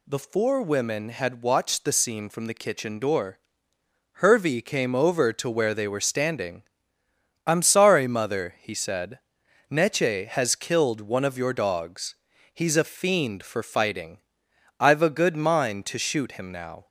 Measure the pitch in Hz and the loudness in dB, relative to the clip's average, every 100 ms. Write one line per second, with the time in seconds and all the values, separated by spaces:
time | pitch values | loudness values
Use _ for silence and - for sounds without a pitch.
0 | - 139 - 185 240 269 185 147 120 107 | -6 -8 -4 -2 0 -2 0 0 0 -6
1 | 107 120 127 123 120 139 - - 147 - | -8 -4 -6 -2 0 0 0 -4 0 0
2 | - 110 104 - 113 113 - 104 113 107 | 0 -4 -10 -8 -8 -8 -8 -8 -8 -4
3 | 131 156 95 - _ _ _ _ _ _ | -2 -2 -4 -10 _ _ _ _ _ _
4 | _ - 185 233 175 120 - 147 127 127 | _ 2 4 6 4 -2 -2 -2 0 2
5 | 160 170 120 113 127 113 110 107 104 101 | 2 4 2 0 -4 0 0 0 -4 -2
6 | - - 151 147 87 90 _ _ _ _ | -2 0 -2 -2 -8 -10 _ _ _ _
7 | _ _ _ _ - 170 165 202 208 165 | _ _ _ _ -2 2 4 8 8 8
8 | 127 117 107 98 90 - - 104 - 95 | 4 -2 -2 -2 -6 -10 -10 -6 -4 -4
9 | 90 - _ _ _ _ _ 143 196 - | -6 -12 _ _ _ _ _ 0 0 2
10 | 147 101 104 - 123 - - 170 139 110 | 0 0 -4 -2 0 -2 0 2 2 -2
11 | 104 123 139 127 127 123 101 87 85 95 | -2 0 0 -2 -4 0 0 -2 -6 -10
12 | - - _ _ _ - 165 151 147 - | -12 -12 _ _ _ -4 0 2 0 -4
13 | 185 185 131 98 - 117 - 117 107 92 | -2 0 -2 -6 -8 -8 -4 0 0 -2
14 | 80 - _ _ _ _ _ _ 135 151 | -10 -16 _ _ _ _ _ _ 4 6
15 | 165 143 175 156 156 165 123 101 - 120 | 4 4 0 2 0 2 0 -4 -8 -6
16 | - 156 123 - 92 90 85 82 _ | -4 -4 -6 -10 -12 -12 -12 -16 _